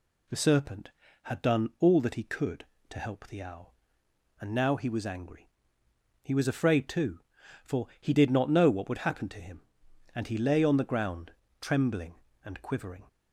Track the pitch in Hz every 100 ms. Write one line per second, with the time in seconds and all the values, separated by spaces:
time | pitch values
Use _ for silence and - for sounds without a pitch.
0 | _ _ _ - 156 143 143 95 - _
1 | _ _ - 120 123 113 110 _ 170 175
2 | 117 - 110 - 123 80 - _ _ -
3 | 113 98 - 101 90 85 92 _ _ _
4 | _ _ _ _ 104 113 131 139 127 110
5 | 101 92 87 - _ _ _ _ _ _
6 | _ _ - 135 131 - 165 156 - 180
7 | 139 82 _ _ - - - 131 113 _
8 | - 143 139 127 131 160 170 98 98 123
9 | - - 101 - 85 85 _ _ - -
10 | - 120 104 110 127 151 156 139 127 120
11 | 104 85 85 _ _ _ - 143 131 104
12 | 82 - _ _ 107 92 - 127 98 90
13 | - _ _